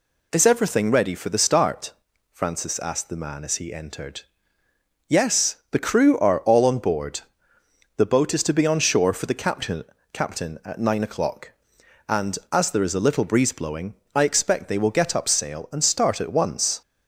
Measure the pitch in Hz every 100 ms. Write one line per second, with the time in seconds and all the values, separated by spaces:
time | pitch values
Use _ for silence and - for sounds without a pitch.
0 | _ _ _ 190 226 240 214 - 107 123
1 | 92 87 98 104 - 151 107 - - _
2 | _ _ _ - 90 82 - - 85 -
3 | - 85 76 71 73 - 85 78 78 -
4 | 71 - - _ _ _ _ _ _ _
5 | _ 160 247 - - - _ - - 226
6 | 285 277 101 87 - 117 127 127 98 78
7 | 73 - - _ _ _ _ _ _ -
8 | 104 127 151 160 - 160 156 160 - 104
9 | 90 - - - - - - 82 - _
10 | _ - - - 85 78 - - 110 107
11 | 104 - 78 - - _ _ _ _ _
12 | - 107 101 92 _ - 175 107 92 92
13 | 120 147 92 117 127 - 78 78 95 -
14 | _ 143 147 - - - - 101 110 170
15 | 170 - - - 73 76 - 147 - -
16 | 208 110 175 131 170 - - - _ _